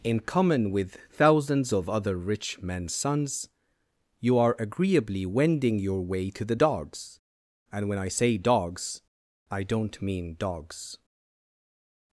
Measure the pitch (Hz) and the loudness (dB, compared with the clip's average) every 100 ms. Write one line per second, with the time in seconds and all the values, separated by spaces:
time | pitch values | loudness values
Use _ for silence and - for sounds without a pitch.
0 | 117 113 - 175 185 143 104 98 95 - | 0 -2 0 2 4 4 2 0 -2 -8
1 | - - 151 156 143 139 127 101 87 107 | -20 4 6 6 2 0 2 0 0 -2
2 | 101 92 90 107 - - 90 90 87 - | -2 -2 -2 -4 -4 -8 -6 -6 -6 -4
3 | 139 147 139 - - _ _ _ _ _ | -2 0 -2 -6 -12 _ _ _ _ _
4 | _ _ 117 123 117 - 107 - 190 170 | _ _ 2 4 4 2 -4 -2 2 2
5 | 107 98 92 110 156 156 127 107 98 95 | 2 -4 -2 2 2 4 2 2 0 -2
6 | 90 92 95 - 110 117 151 104 76 - | -2 -2 -4 -6 -4 2 2 2 -6 -14
7 | - - _ _ _ _ _ 101 101 101 | -18 -20 _ _ _ _ _ -6 -4 -2
8 | 95 - 120 107 117 117 87 90 - - | -4 0 2 2 2 2 0 -8 -10 -12
9 | _ _ _ _ _ 98 98 113 107 - | _ _ _ _ _ -6 -2 -2 -2 -4
10 | 98 92 85 80 98 85 76 - - - | -4 -4 -6 -6 -6 -6 -12 -14 -14 -16
11 | _ _ _ _ _ _ _ _ _ _ | _ _ _ _ _ _ _ _ _ _
12 | _ | _